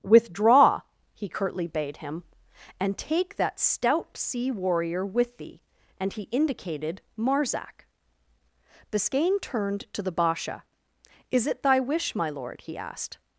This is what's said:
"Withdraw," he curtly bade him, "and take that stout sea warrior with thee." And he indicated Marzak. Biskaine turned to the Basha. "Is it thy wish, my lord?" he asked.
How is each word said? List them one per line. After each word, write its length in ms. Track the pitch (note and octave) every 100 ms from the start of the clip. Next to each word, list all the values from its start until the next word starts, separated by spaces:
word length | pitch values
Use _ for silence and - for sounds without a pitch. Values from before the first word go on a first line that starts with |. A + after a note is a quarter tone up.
"Withdraw," 760 | G3 A3+ G#3+ F3 A3 C4 G#3 G#2+ - _ _
he 160 | _ G3+
curtly 380 | - F#3+ F#3 E3
bade 300 | D#3 C#3+ -
him, 260 | D3+ D#3+ - _ _ - - -
"and 180 | G3 G3+
take 400 | - D#4+ F#4 -
that 220 | F3 -
stout 580 | - - B3 D#4 - -
sea 340 | - B3 B3+
warrior 540 | A3 F#3 E3+ E3+ F3
with 340 | G3 G#3 A#3+ -
thee." 240 | D3+ - _ _ _ _
And 140 | F#3+
he 100 | G#3+ F#3+
indicated 720 | B3+ D4+ - F3+ D3+ D3+ F#3+ _
Marzak. 680 | - A#3 C#4 C4+ A#2+ E2+ - _ _ _ _ _ _ _ _ _ - -
Biskaine 480 | G#3+ - C4 F4 G4
turned 460 | - A3+ G3+ G3+ -
to 80 | -
the 100 | F#3
Basha. 520 | E3+ E3+ E3 - - _ _ _ _ - - _
"Is 160 | B3+
it 160 | A#3 -
thy 180 | C4+ C4
wish, 360 | B3 D#4+ -
my 140 | G#3+ D#3+
lord?" 320 | C#3+ B2 -
he 160 | - A2+
asked. 420 | F#2 - - - _